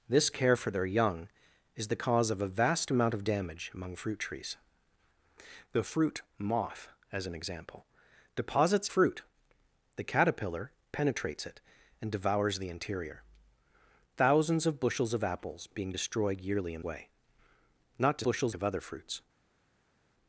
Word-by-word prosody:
This 145 +5 +6
care 125 -3 +5
for 115 -1 -3
their 95 -2 0
young 95 -4 +1 0.5
is 110 - -3
the - - 0
cause 120 -2 +3
of 105 -3 -2
a 100 - +1
vast 125 - +3
amount 120 -3 +4
of 105 -3 -4
damage 95 -6 -2
among 90 -1 -9
fruit 105 +4 -5
trees. - - -5 1.1
The - - +2
fruit 160 -1 0 0.2
moth, 100 -1 -2 0.2
as 95 -2 -3
an 90 -2 -7
example, 85 0 -9 0.5
deposits 200 +8 +3
fruit; 185 - +3 0.7
the - - -5
caterpillar - - +2 0.2
penetrates - - -1
it - - -14 0.4
and 110 - -5
devours 105 -1 +1
the 95 -1 -6
interior, 85 -6 -7 0.9
thousands 155 +2 +5
of 155 -3 +1
bushels 120 -1 +1
of 115 -2 0
apples 90 -3 -4
being 95 -3 -6
destroyed 95 0 -1
yearly 95 -3 -2
in 80 +1 -10
way, 80 -4 -8 0.9
not 140 +4 +4
to - - -3
bushels 120 -1 +1
of - - -9
other 100 -1 0
fruits. - - -8
105 Hz, 145 wpm, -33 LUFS, 95-125 Hz, 1.1 s, This